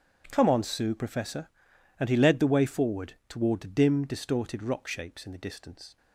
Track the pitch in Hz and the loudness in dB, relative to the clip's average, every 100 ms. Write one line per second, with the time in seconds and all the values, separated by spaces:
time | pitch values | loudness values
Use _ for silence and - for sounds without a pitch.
0 | _ _ - - 214 123 107 - 113 110 | _ _ -4 4 6 4 0 -2 -2 -2
1 | 120 127 104 139 160 _ _ _ _ _ | -4 -6 -6 -10 -12 _ _ _ _ _
2 | 120 120 143 139 147 139 135 - 127 98 | 0 6 6 6 2 4 2 0 -2 -2
3 | - - _ 120 113 110 98 101 143 143 | -10 -14 _ -2 0 0 -2 2 4 4
4 | 139 120 - 127 110 107 107 127 - - | -2 -8 -4 -4 -4 -8 -6 -6 -8 -10
5 | 85 - - 92 101 - - 87 - _ | -10 -14 -16 -12 -12 -12 -18 -18 -20 _
6 | _ | _